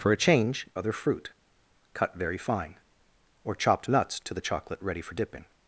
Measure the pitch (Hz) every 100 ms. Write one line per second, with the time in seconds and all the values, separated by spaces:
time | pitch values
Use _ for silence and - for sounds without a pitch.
0 | 104 107 - 151 110 131 - 92 107 -
1 | - - - _ _ _ _ _ _ -
2 | 92 85 87 90 - 104 80 - _ _
3 | _ _ _ _ 113 98 120 98 - 131
4 | - - - 87 - 85 - - 95 85
5 | 80 85 107 65 - _